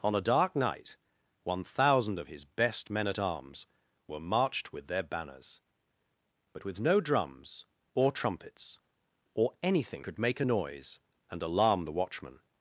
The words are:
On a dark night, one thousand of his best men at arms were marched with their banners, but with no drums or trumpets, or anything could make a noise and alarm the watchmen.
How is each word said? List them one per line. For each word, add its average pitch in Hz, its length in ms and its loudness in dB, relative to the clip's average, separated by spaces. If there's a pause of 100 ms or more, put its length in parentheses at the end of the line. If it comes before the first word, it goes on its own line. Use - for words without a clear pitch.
On 104 120 2
a 101 60 4
dark 135 340 2
night, 123 420 -2 (460)
one 90 200 -2
thousand 131 540 2
of 78 100 -8
his 71 160 -14
best - 460 -2
men 104 160 0
at 101 140 0
arms 78 480 -4 (400)
were 76 120 -8
marched 107 540 -2
with 69 140 -10
their 90 160 -2
banners, 76 580 -10 (920)
but - 120 -14
with 95 140 -4
no 165 200 4
drums 87 680 0 (280)
or 131 180 4
trumpets, - 680 -6 (560)
or 113 260 2
anything 170 420 0
could 87 160 -10
make 120 200 0
a 143 60 0
noise 80 560 -2 (320)
and 87 100 -8
alarm 90 440 4
the 78 120 -4
watchmen. 71 440 -6 (200)